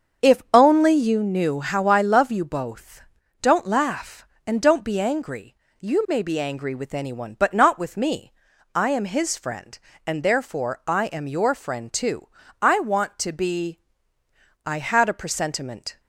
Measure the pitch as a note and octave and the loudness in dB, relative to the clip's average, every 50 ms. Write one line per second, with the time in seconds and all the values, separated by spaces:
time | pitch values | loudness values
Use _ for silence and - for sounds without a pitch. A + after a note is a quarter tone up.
0 | _ _ _ _ - C4+ B3 - - _ - A#3+ C4+ D4+ D#4 D#4 D#4 D#4+ D#4+ D4+ | _ _ _ _ 6 6 6 6 4 _ 6 8 8 8 6 6 4 4 4 4
1 | A#3+ A3 A3 G#3+ G#3+ G3+ F#3 F#3 F3 D#3 C#3 C#3+ C#3 D3 F#3 G3 F#3+ G3+ G3+ G3+ | 2 2 0 0 0 0 0 0 0 0 0 -2 -4 -4 -4 0 2 4 4 4
2 | G3+ G3+ G#3+ A#3+ C#4 B3+ A3+ G3 E3+ D3 D#3 C#3 C3 A#2+ A2 - - - - - | 4 4 4 4 4 2 -2 -6 -4 -4 -6 -6 -6 -8 -10 -14 -20 -20 -20 -20
3 | - _ _ _ _ _ _ _ - B3 A3 F4+ - F#3+ G#3 B3+ D4+ C4+ F#3 - | -20 _ _ _ _ _ _ _ 2 4 4 4 2 0 0 0 0 -2 -4 -8
4 | - - - - - _ _ _ _ - A3 A3+ G3 D4 E4 C#4+ G#3 A3+ G#3 F#3+ | -12 -16 -20 -20 -20 _ _ _ _ -4 -4 4 4 4 4 4 0 -4 -2 -2
5 | F#3+ A#3 D4 D#4 - - C3 A2 F#2+ A#2+ _ _ _ _ _ _ - G3+ C4+ G4+ | -2 -2 -2 -4 -6 -8 -12 -12 -14 -18 _ _ _ _ _ _ -6 -2 -2 -2
6 | A4+ - E4 A#3+ F#3 E3+ D#3+ D3+ C#3+ C#3+ C#3 C3+ C#3+ C3+ C3+ B2+ C#3 - - C#3+ | 0 0 -2 -2 -2 -2 -2 -2 -2 -4 -6 -6 -6 -6 -6 -6 -8 -8 -6 -6
7 | C#3 C3+ B2 A#2+ A#2+ A2 G#2+ _ G3+ - - G#3 B3+ - - - F3 E3 - G3 | -6 -6 -8 -10 -10 -12 -2 _ -2 -2 4 4 4 4 4 0 -10 -8 -6 -4
8 | B3 D#4 A#3 - - _ _ _ _ _ _ _ _ _ _ E3+ G3 B3+ C#4+ B3 | -4 -4 -4 -6 -10 _ _ _ _ _ _ _ _ _ _ -2 -2 0 -2 -4
9 | G3+ F#3 F3+ C#4+ E4 D#4+ - - - B2 A2+ F#2+ - A#2 - - _ _ _ _ | -4 -4 -4 -4 -4 -4 -6 -8 -8 -8 -10 -10 -14 -20 -20 -20 _ _ _ _
10 | _ - D#3+ D#3 C#3+ F#3+ A3+ C4+ B3+ - - D3+ B2 A#2+ B2+ _ _ - E3+ F#3+ | _ -6 -6 -2 0 0 0 0 -2 -6 -6 -6 -4 -4 -6 _ _ -4 -2 -2
11 | A3+ - - D#3 D3 C#3 C3+ E3 G#3 B3 C#4 - - - C3 A#2 A#2 A2+ - - | -2 -4 -8 -10 -10 -8 -4 -2 -2 -2 -2 -4 -6 -8 -8 -8 -8 -8 -8 -4
12 | B3 A#3 D3 D#2+ - _ _ _ _ - _ _ G#3 B3 E4+ G#4 D#4+ A3 G3 G3 | -4 -4 -4 -6 -10 _ _ _ _ -20 _ _ 2 2 2 2 0 -2 -2 -2
13 | G3+ - _ - - F3+ D#3+ D3+ F#3 F3+ F3 F3 E3+ E3+ E3 _ _ _ _ _ | -2 -4 _ -8 -8 -8 -4 -4 -4 -4 -2 -4 -6 -6 -8 _ _ _ _ _
14 | _ _ _ _ _ _ _ _ _ _ _ _ _ D#3 D3+ D#3 C#3 - A3+ A#3 | _ _ _ _ _ _ _ _ _ _ _ _ _ -8 -8 -6 -6 0 2 2
15 | A#3 G#3+ G3+ - - E3 - - E3 D3+ D3 - C#3 B2+ A#2 G2 _ - - _ | 2 2 -2 -6 -8 -8 -4 -4 -4 -4 -4 -8 -10 -10 -12 -12 _ -16 -18 _
16 | _ | _